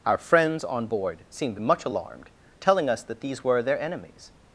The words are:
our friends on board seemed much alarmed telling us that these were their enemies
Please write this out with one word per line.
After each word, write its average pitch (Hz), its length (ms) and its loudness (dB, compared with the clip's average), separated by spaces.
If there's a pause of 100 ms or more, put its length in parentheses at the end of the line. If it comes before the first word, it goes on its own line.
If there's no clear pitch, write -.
our 104 120 2
friends 160 460 2
on 117 240 -4
board 95 440 -4
seemed 107 320 -6
much 135 240 0
alarmed 90 460 -8 (300)
telling 185 300 2
us 110 140 0
that - 180 -10
these 135 200 -6
were 123 200 4
their 135 180 0
enemies 147 520 -10 (220)